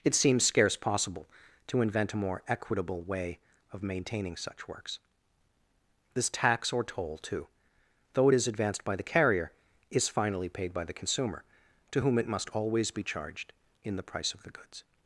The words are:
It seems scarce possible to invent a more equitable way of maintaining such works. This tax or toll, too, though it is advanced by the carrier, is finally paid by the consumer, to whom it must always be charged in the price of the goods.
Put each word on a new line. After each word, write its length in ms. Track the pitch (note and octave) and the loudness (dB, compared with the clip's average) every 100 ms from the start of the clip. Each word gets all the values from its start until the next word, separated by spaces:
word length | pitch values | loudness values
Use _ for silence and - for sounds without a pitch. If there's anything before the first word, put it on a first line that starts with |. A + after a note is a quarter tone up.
It 120 | - | 2
seems 280 | - C3+ B2+ | 4 6 6
scarce 320 | - - G#2 | 6 6 4
possible 540 | - - G2+ - E2+ - - - _ - | 2 -2 0 -2 -6 -14 -20 -20 _ -2
to 140 | B2+ | 0
invent 320 | A2+ G#2+ G#2 | 2 2 0
a 100 | G#2+ | -2
more 180 | G2 F#2 - | -2 -4 -4
equitable 540 | A#2+ - G2 F2+ F2+ | -4 -2 -4 -2 -6
way 380 | F2 F#2+ F2 F2 _ _ _ | -4 -4 -4 -8 _ _ _
of 120 | G2 | -8
maintaining 520 | G2 F#2 F2+ A2 F#2 | -6 -4 -4 -4 -4
such 320 | D#2+ - - - | -6 -12 -12 -14
works. 320 | E2 - - _ _ _ _ _ _ _ _ _ _ _ | -14 -12 -14 _ _ _ _ _ _ _ _ _ _ _
This 140 | - - | -4 -2
tax 440 | - B2 A#2 - | 2 2 2 0
or 100 | B2 | -2
toll, 360 | A2+ - E2 D#2 | -4 -6 -6 -8
too, 280 | - F2 - _ _ _ _ _ _ | -6 -8 -8 _ _ _ _ _ _
though 160 | - C3+ | 4 6
it 60 | |
is 140 | C3 A2+ | 6 4
advanced 380 | G#2+ G#2 G2 | 0 0 0
by 100 | - | 0
the 80 | G2 | 0
carrier, 480 | - E3+ C#3+ F#2+ E2 _ _ _ _ | 2 4 4 4 0 _ _ _ _
is 180 | C3 - | 0 0
finally 400 | - G#2 F#2+ F2+ | 0 0 -2 -4
paid 240 | - F2+ | -4 -4
by 120 | F2+ | -4
the 80 | E2+ | -6
consumer, 500 | - G2 - B2 E2 - _ _ _ _ | -8 -4 -2 -2 -4 -14 _ _ _ _
to 100 | C#3 | 0
whom 180 | C3+ A#2+ | 2 2
it 100 | A2+ | 2
must 220 | G2+ - | -4 -2
always 420 | A2 A2 A2+ A2 | -2 0 0 0
be 120 | A2 | -4
charged 500 | G2 E2+ D#2 - - _ _ _ | -6 -6 -8 -12 -16 _ _ _
in 140 | A2 F#2+ | -8 -6
the 60 | |
price 320 | - E2+ F2 | -6 -6 -6
of 80 | - | -8
the 80 | - | -16
goods. 360 | - - - _ _ | -20 -18 -20 _ _